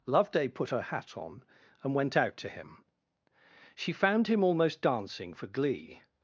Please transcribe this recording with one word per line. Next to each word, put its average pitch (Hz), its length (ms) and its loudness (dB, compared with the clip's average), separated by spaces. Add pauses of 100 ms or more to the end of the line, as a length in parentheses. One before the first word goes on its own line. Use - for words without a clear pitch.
Loveday 151 400 2
put 123 240 -4
her 117 140 0
hat - 340 -8
on, 82 260 -12 (400)
and 139 100 -2
went 139 220 0
out 127 220 2
to - 120 -10
him. 82 340 -16 (920)
She - 160 -6
found 208 360 2
him 214 160 4
almost 165 380 2
dancing 98 520 -2
for 107 140 -10
glee. 101 540 -4 (220)